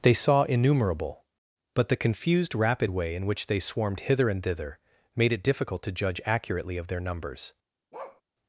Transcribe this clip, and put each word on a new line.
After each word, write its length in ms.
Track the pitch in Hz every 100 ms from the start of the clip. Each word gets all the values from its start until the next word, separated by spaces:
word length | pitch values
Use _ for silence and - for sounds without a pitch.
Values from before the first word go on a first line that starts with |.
They 100 | 127
saw 300 | 113 - 139
innumerable; 800 | 139 123 131 143 101 78 76 - _ _ _ _ _
but 140 | - 123
the 60 |
confused, 600 | 131 117 107 170 175 175
rapid 340 | 107 110 123 107
way 300 | 92 85 87
in 80 |
which 220 | 98 104 -
they 120 | 104
swarmed 420 | - - 104 95
hither 280 | - 135 120
and 120 | 95
thither, 380 | 92 82 73 - _ _ _ -
made 160 | 117
it 100 | 113
difficult 400 | 131 135 - 90
to 80 | -
judge 300 | 92 98 90
accurately 520 | - 113 - 87 90 87
of 100 | 85
their 140 | 90
numbers. 520 | 90 85 76 65 - _ _ _ _ - - _ _ _